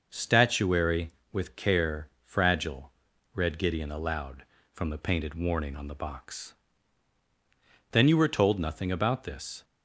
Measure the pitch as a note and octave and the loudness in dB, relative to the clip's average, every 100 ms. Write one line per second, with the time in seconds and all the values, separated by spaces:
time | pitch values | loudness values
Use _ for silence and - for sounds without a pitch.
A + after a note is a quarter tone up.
0 | _ - - A#2 A#2+ - F#2+ F2 E2 E2 | _ -12 4 6 6 4 2 2 2 0
1 | E2+ _ _ G2 F2 - G#2 F2+ E2 D#2 | -4 _ _ -6 -6 -4 0 2 0 -4
2 | D#2 _ _ - F2+ F2 E2 C2 C#2 _ | -10 _ _ 2 4 2 -2 -8 -16 _
3 | _ _ _ - F2 D#2+ F2+ D#2+ D2+ D2+ | _ _ _ -2 -2 0 -2 -2 -6 -6
4 | D#2+ D#2 C2+ C#2+ - _ _ - E2 D2+ | -4 -4 -8 -14 -20 _ _ -6 -6 -4
5 | - E2+ D2+ E2+ E2+ E2 D2 C#2+ C#2+ D2 | -2 -2 -2 -4 -2 -2 -4 -8 -10 -8
6 | D2+ C2+ - - - _ _ _ _ _ | -8 -8 -14 -16 -16 _ _ _ _ _
7 | _ _ _ _ _ _ _ _ _ A2+ | _ _ _ _ _ _ _ _ _ 4
8 | C#3 D#3+ D#3 - G2+ G2+ D#2+ - F#2 F2+ | 6 4 2 4 2 2 -2 -4 -4 -2
9 | G#2+ B2+ - C#2 - - _ _ | -2 -2 -8 -12 -14 -16 _ _